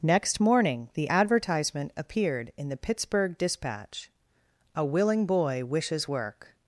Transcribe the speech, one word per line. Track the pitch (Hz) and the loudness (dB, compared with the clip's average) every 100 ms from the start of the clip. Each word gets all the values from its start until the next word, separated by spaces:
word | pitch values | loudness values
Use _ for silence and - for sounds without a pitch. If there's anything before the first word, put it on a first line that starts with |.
Next | 160 185 - - | 4 2 2 2
morning | 214 247 190 120 117 | 4 4 2 -2 -6
the | - 151 | -6 0
advertisement | 180 208 233 208 160 151 147 143 - | 2 4 2 2 -2 -2 -4 -6 -8
appeared | 127 220 190 127 117 - | -6 -2 0 -2 -8 -10
in | 143 | -8
the | 135 | -6
"Pittsburgh | - 226 - 208 190 170 | -4 -4 0 0 0 0
Dispatch": | 175 - 135 104 - - - _ _ _ _ _ _ | -2 -2 -6 -8 -12 -16 -18 _ _ _ _ _ _
"A | - | -4
willing | 147 160 208 220 | 0 2 2 2
boy | 196 185 147 127 | 2 2 2 -2
wishes | 123 156 - 156 147 | -2 -2 -2 -4 -2
work." | 139 107 - - _ | -4 -4 -10 -20 _